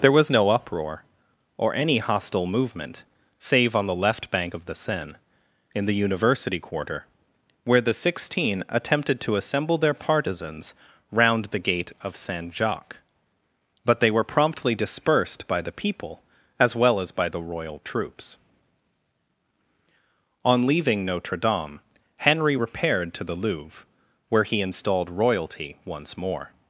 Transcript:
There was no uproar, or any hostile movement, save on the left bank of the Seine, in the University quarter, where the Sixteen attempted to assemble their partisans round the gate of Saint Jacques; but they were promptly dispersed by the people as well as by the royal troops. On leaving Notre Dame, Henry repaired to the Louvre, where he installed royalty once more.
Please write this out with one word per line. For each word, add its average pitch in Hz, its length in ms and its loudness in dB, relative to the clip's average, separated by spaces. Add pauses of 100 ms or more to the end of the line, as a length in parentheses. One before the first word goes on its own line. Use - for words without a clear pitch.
There 135 100 8
was 151 200 6
no 107 180 6
uproar, 80 540 -2 (540)
or - 180 0
any 139 240 2
hostile 101 480 -2
movement, 92 560 -4 (340)
save 123 380 2
on 101 100 4
the 95 100 0
left 101 360 0
bank 87 240 -2
of 82 120 -10
the 80 100 -8
Seine, 78 400 -6 (600)
in 101 100 0
the 104 100 2
University 101 640 0
quarter, 78 460 -8 (580)
where 120 180 6
the 113 120 0
Sixteen 147 760 -2
attempted 135 520 0
to 107 140 0
assemble 151 400 0
their 151 200 2
partisans 87 800 -4 (340)
round 113 360 4
the 104 120 -6
gate 87 360 -2 (100)
of 98 120 -6
Saint 85 380 -6
Jacques; - 440 -4 (840)
but 117 160 4
they 110 120 4
were 110 120 2
promptly 147 520 0
dispersed 107 720 0
by 87 140 -2
the 82 100 -6
people 85 500 -8 (380)
as 120 160 6
well 117 240 4
as 92 100 -4
by 87 180 -2
the 85 140 -4
royal 82 420 -8
troops. - 520 -6 (2000)
On 123 220 6
leaving 135 380 2
Notre 90 340 -4
Dame, 80 400 -2 (380)
Henry 151 380 2
repaired 113 600 -2
to - 100 -8
the 87 120 -6
Louvre, 87 500 -6 (420)
where 107 160 4
he 107 160 -2
installed 92 480 -2
royalty 87 800 -2
once 76 320 -8
more. 85 320 -6 (200)